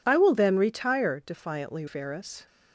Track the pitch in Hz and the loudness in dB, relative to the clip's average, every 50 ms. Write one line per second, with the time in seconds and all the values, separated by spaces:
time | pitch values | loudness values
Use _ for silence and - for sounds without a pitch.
0 | _ 254 269 330 392 403 262 220 202 196 190 190 196 220 226 - - 254 262 269 | _ 2 4 6 6 6 6 4 4 4 4 2 2 0 -2 -4 -4 -2 -2 0
1 | 247 165 135 143 _ - 170 - - 170 151 147 143 - 131 160 156 143 - 147 | 0 -2 -4 -4 _ -14 -14 -12 -10 -8 -8 -8 -8 -8 -8 -10 -10 -8 -10 -10
2 | 139 139 143 175 202 - - - - _ _ _ _ _ | -8 -8 -10 -10 -12 -14 -18 -18 -20 _ _ _ _ _